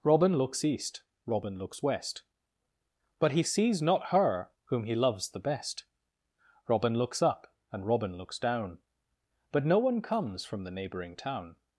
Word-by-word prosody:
Robin 165 +4 +7
looks 130 +2 0
east, 150 - -2 0.2
Robin 105 -4 -2
looks 95 - -10
west, - - -2 1.0
But 155 -3 +4
he 165 +1 +4
sees 205 +1 +3
not 175 +5 +3
her 180 - +3 0.2
whom 120 -4 -2
he 115 +1 -2
loves 115 -6 +2
the - - -10
best; - - -4 0.8
Robin 120 -1 +3
looks 125 +1 -1
up, - - +1 0.2
and 95 - -8
Robin 105 -5 0
looks 90 0 -9
down, 115 -8 -2 0.7
But 145 0 +2
no 180 +5 +6
one 245 0 +3
comes 210 - -3
from 100 -3 -7
the 90 - -9
neighbouring 90 -2 -8
town. 90 -12 -7
120 Hz, 160 wpm, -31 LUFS, 95-160 Hz, 1.0 s, Robin